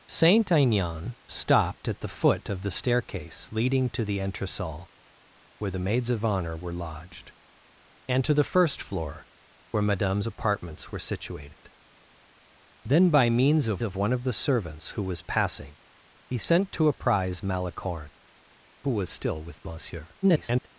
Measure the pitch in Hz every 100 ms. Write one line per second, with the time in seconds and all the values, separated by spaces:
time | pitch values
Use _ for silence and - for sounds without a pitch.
0 | - - 165 220 214 165 131 104 87 82
1 | 92 - - - - 127 87 - - 104
2 | 98 - 151 95 - 95 95 - 127 120
3 | - 92 80 - - 110 123 131 127 -
4 | 104 98 98 - 98 - 87 80 85 -
5 | - _ _ _ _ _ 101 92 92 120
6 | 120 113 110 95 82 82 87 87 82 80
7 | 85 - - _ _ _ _ _ _ _
8 | - 127 127 143 143 185 170 - - 95
9 | 78 76 - _ _ _ _ 107 104 98
10 | 98 101 107 - 107 101 87 80 - 95
11 | - 101 - 85 73 - - _ _ _
12 | _ _ _ _ _ _ _ _ 107 151
13 | 185 147 120 117 135 156 113 92 107 92
14 | 101 127 127 - - 127 87 78 - -
15 | 95 90 - 110 98 - 73 73 - -
16 | _ _ _ 123 - 170 196 - 156 -
17 | 123 101 92 90 98 92 90 - 95 82
18 | 71 _ _ _ _ _ _ _ 139 110
19 | 90 - 123 80 80 - 87 82 - 80
20 | 80 - 190 165 - 123 -